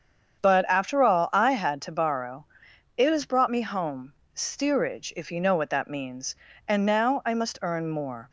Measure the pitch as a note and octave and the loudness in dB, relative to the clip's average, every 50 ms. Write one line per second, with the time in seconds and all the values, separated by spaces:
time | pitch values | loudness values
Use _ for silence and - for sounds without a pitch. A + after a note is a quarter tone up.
0 | _ _ _ _ _ _ _ _ - G3 F#3+ F#3 F#3 - F#3 F#3+ G3 - C#4+ C#4 | _ _ _ _ _ _ _ _ 4 6 6 6 4 4 0 0 0 0 2 4
1 | C4 A3+ F#3+ E3+ E3+ - - G3 A3 C4 C#4 G#3+ F#3 D3 D3 C#3+ - - D#3+ E3+ | 6 6 6 4 2 2 2 4 4 4 2 2 0 -2 -2 -2 -8 -8 -4 -2
2 | D#3+ D#3 C#3+ C3 B2 B2 B2+ C#3+ - _ _ - - - - _ _ _ _ - | 0 0 0 -2 -4 -8 -10 -14 -16 _ _ -20 -20 -20 -20 _ _ _ _ 2
3 | B3 D4+ D#4+ D4+ C4 _ C4 B3+ B3+ A3+ A#3+ A#3+ A3+ G3 G3+ F#3+ F3 D3+ C#3 C3 | 2 2 2 0 -2 _ 2 2 2 2 0 -2 -4 -4 -4 -4 -4 -4 -6 -8
4 | B2+ B2+ _ _ _ _ _ - - - - - C#4+ C#4+ D4 B3 E3+ C3+ F#2+ - | -12 -14 _ _ _ _ _ -8 -8 -8 -6 -2 0 0 2 2 0 -2 -4 -8
5 | - - - F3+ D#3 - F3 E3+ F3+ F#3+ F#3+ D#3+ D3+ - D3+ C#3 - - D3 C#3+ | -12 -10 -10 -10 -10 -8 -6 -2 0 2 2 2 0 0 -2 -2 -2 -4 -6 -8
6 | C3+ B2+ B2+ B2+ B2+ - - _ - - - - _ - G#3+ G3+ G3+ G#3 G#3 G#3+ | -8 -8 -10 -10 -10 -10 -12 _ -20 -20 -20 -16 _ -2 0 2 2 2 2 2
7 | A3+ B3+ C#4 B3+ - A#3 A3+ A3+ A3+ A3 - - - F3 E3+ E3 E3 D#3+ D#3 D3+ | 2 2 0 0 -2 -2 -2 -2 -2 -4 -6 -6 -4 -4 -2 -2 -4 -4 -4 -4
8 | D3 C3+ B2 A#2 A2+ - | -4 -6 -8 -10 -12 -16